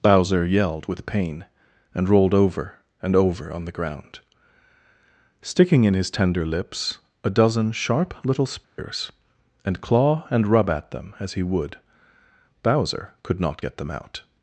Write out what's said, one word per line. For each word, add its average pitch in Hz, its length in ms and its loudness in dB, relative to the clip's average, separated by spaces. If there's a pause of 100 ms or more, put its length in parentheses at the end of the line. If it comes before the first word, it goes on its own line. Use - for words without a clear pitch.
Bowser 92 460 4
yelled 90 400 0
with 92 180 -8
pain 85 400 -6 (480)
and 92 160 -2
rolled 98 240 6
over 98 460 0 (220)
and 92 140 0
over 90 360 2
on 85 140 -8
the 85 60 -8
ground. 78 480 -10 (1200)
Sticking 170 420 4
in 101 100 4
his 95 180 0
tender 90 340 0
lips - 520 -6 (260)
a 110 60 0
dozen 113 420 2
sharp 127 440 -4 (100)
little 135 220 0
spears, - 640 -12 (520)
and 92 180 -4
claw 147 500 2
and 113 160 2
rub 107 220 4
at 78 200 -4
them 92 300 -12
as 98 140 -8
he 95 100 -4
would, 90 340 -4 (880)
Bowser 120 580 -2
could 90 180 -4
not 80 220 -4
get - 180 -10
them 73 140 -10
out. - 320 -14 (200)